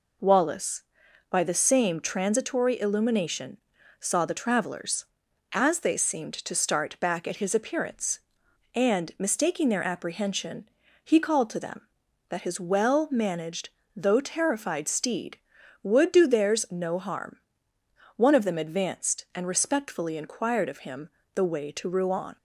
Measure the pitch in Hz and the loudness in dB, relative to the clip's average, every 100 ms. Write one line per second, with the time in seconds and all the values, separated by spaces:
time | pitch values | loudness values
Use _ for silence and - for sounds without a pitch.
0 | _ _ 208 190 160 - - - _ _ | _ _ 6 6 6 -4 -8 -8 _ _
1 | _ _ _ 185 175 175 - 262 214 165 | _ _ _ 0 0 2 4 4 2 0
2 | - 196 190 220 - 247 247 247 208 208 | -4 -2 0 0 0 0 0 0 0 0
3 | 226 220 160 - 131 - _ _ - _ | 2 0 -2 -6 -10 -14 _ _ -20 _
4 | - 180 165 160 - 240 156 - - - | -2 0 0 -2 0 0 -2 -8 -6 -6
5 | - _ _ _ _ 190 269 330 185 - | -8 _ _ _ _ 0 2 2 -2 0
6 | - - - - - 170 - 156 147 - | -2 -4 -10 -10 -6 -4 0 0 -2 -2
7 | 175 175 - 180 196 220 - 330 165 - | -2 -2 -4 -6 -2 -2 -2 -4 -6 -6
8 | - - _ _ _ _ _ 226 254 190 | -6 -6 _ _ _ _ _ 0 2 0
9 | 165 - 196 - 311 349 285 196 185 180 | -2 -6 -4 0 0 2 0 0 -2 -4
10 | 175 170 202 190 - - - _ _ _ | -8 -4 -4 -4 -8 -12 -16 _ _ _
11 | - 320 320 302 226 - - - _ _ | 2 4 4 2 2 -4 -8 -12 _ _
12 | _ _ _ 175 175 175 175 196 226 294 | _ _ _ -6 -4 -6 0 2 4 2
13 | 302 247 208 170 165 170 - _ _ - | 2 0 0 -2 -6 -10 -12 _ _ -2
14 | 196 208 - 320 330 220 - 151 156 - | 2 2 2 0 0 0 -4 -4 -4 -2
15 | 254 196 - - _ _ - _ 190 233 | -2 -2 -6 -16 _ _ -20 _ 2 4
16 | 349 359 311 233 202 220 - 175 170 175 | 8 8 8 6 4 2 -2 -6 -4 -4
17 | 196 156 - - _ _ _ _ _ _ | -4 -8 -8 -16 _ _ _ _ _ _
18 | - - 247 294 202 165 156 175 180 - | -20 2 6 6 4 -2 -2 -2 -2 -4
19 | - - - - 180 180 - 285 277 - | -6 -6 -8 -8 -2 -2 0 -2 -2 -6
20 | 165 156 156 - 226 240 160 139 - 131 | -4 -6 -10 -4 0 0 0 -4 -12 -10
21 | 156 _ _ - 185 160 143 - 185 185 | -12 _ _ -2 0 -2 -6 -8 -4 -2
22 | 185 185 156 - | 0 -2 -6 -14